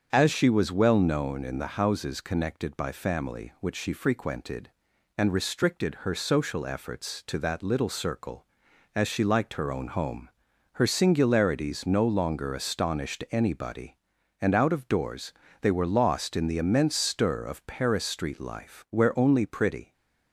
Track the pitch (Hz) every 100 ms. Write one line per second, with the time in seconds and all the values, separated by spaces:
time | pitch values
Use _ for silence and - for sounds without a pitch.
0 | _ 127 151 - 131 107 87 90 117 113
1 | 87 76 69 69 65 65 71 - 101 104
2 | 71 65 - 85 80 - 80 - 69 -
3 | 101 85 65 58 57 _ 90 - - -
4 | 139 123 - 65 - 62 - _ _ _
5 | _ - 104 92 - - 175 - 85 -
6 | 98 87 - 147 147 87 67 67 - 62
7 | - - - 82 82 82 101 127 104 -
8 | 90 71 - 60 _ _ _ _ _ 107
9 | 104 - 104 110 104 - 73 65 62 -
10 | 73 60 62 _ _ _ _ - 120 -
11 | 185 156 123 117 101 73 76 71 90 101
12 | 117 101 85 76 69 67 - - 87 78
13 | 67 - - 117 113 73 62 58 64 _
14 | _ _ _ _ 98 101 147 165 - 98
15 | 62 65 - _ _ _ 104 90 87 107
16 | 117 71 - 87 82 82 85 123 151 -
17 | - - 104 60 57 - - - 127 101
18 | - - 80 67 64 55 - - - 107
19 | 113 - 131 131 107 - 104 62 - _
20 | _ _ _